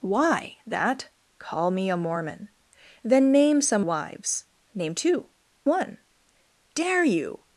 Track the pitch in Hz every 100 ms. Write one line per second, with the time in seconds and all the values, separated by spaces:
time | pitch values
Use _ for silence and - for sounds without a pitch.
0 | 185 208 320 262 - - - 175 202 262
1 | - _ _ _ - 156 175 185 190 175
2 | 165 170 156 - 208 _ _ _ - -
3 | 220 262 269 277 294 294 285 214 175 156
4 | - - - - _ _ _ 196 160 170
5 | 330 330 - _ _ _ 277 359 - -
6 | _ _ _ _ _ _ _ - 349 370
7 | 330 170 98 - _